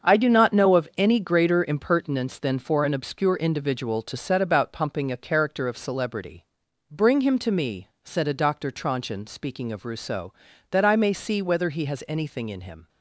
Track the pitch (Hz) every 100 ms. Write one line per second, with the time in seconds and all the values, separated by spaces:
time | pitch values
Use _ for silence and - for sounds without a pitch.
0 | - 214 247 226 226 202 196 180 156 -
1 | 202 233 185 170 170 175 165 147 - 170
2 | - 139 127 - 139 131 - 151 143 139
3 | - - 190 - 165 151 139 131 120 110
4 | - 131 - 190 180 156 123 - 151 160
5 | 139 123 - 156 151 - 127 120 - 131
6 | 123 117 80 82 _ _ _ _ _ 147
7 | 220 277 269 262 240 190 131 98 92 _
8 | - 180 147 139 151 147 143 - 156 127
9 | - 101 107 - 143 - 120 107 120 113
10 | - 104 87 _ _ _ _ 185 208 220
11 | 208 196 - 208 185 170 175 147 143 139
12 | - 156 156 - 113 95 90 82 85 _